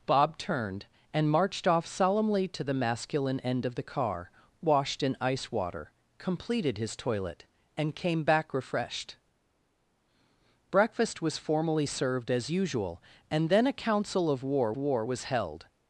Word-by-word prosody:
Bob 150 +3 +5
turned 110 - -3 0.3
and 155 0 +3
marched 185 +5 +2
off 165 -1 +5
solemnly 200 +1 +2
to 165 -3 -6
the 140 - -1
masculine 130 +2 -1
end 125 0 -1
of 125 -1 -3
the - - -4
car, 90 +1 -3 0.3
washed 145 -3 +3
in 135 -2 +1
ice 130 +1 -1
water, 85 -4 -4 0.3
completed 190 - -2
his 110 -2 -4
toilet, 100 -8 -4 0.3
and 150 -1 -2
came 165 -3 0
back 155 -1 +3
refreshed. 130 -2 -4 1.5
Breakfast 215 +1 +3
was 155 -3 0
formally 155 -1 +1
served 130 -3 -2
as 125 +2 0
usual, 140 - -1 0.3
and 160 +2 +1
then 215 +6 +7
a 275 - +2
council 205 -6 +1
of 135 -2 0
war 135 -5 +1
war 135 -5 0
was 125 -1 -3
held. - - -3
150 Hz, 145 wpm, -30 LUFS, 125-175 Hz, 1.5 s, then